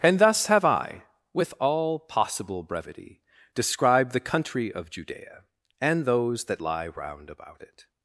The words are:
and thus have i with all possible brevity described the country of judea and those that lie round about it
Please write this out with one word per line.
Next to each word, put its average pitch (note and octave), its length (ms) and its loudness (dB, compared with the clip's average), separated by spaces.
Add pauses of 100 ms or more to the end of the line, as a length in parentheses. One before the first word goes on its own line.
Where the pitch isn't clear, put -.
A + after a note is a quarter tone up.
and F3+ 160 4
thus A3 280 4
have G3+ 180 4
i D#2 380 0 (280)
with - 280 -2
all D#3+ 400 0
possible F#2+ 640 -2
brevity D#2+ 580 -10 (320)
described B2+ 600 2
the B2 160 -2
country A#2 440 -2
of F2 180 -10
judea - 520 -14 (380)
and D#3 240 0
those A#2+ 400 0
that F#2+ 180 -4
lie E2 280 -4
round D2 420 -14
about D2+ 320 -20
it - 240 -20 (180)